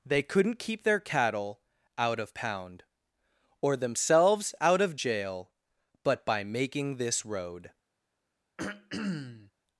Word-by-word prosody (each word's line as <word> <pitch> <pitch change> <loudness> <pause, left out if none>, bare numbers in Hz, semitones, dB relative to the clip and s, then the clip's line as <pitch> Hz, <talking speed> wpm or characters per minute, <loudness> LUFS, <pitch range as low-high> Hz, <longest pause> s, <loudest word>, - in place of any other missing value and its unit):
They 140 0 +3
couldn't 200 - +2
keep 220 -1 -6
their 210 -1 +4
cattle 105 - -1 0.4
out 115 -1 +1
of 105 - -8
pound, 95 -6 -7 0.8
or 140 -1 +2
themselves 165 - +4
out 175 +4 +6
of 200 -7 +2
jail, 100 -8 -3 0.5
but - - +1
by 105 -2 +1
making 135 +6 -3
this 120 -2 0
road.' 90 -5 -9
120 Hz, 110 wpm, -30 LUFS, 105-160 Hz, 0.8 s, out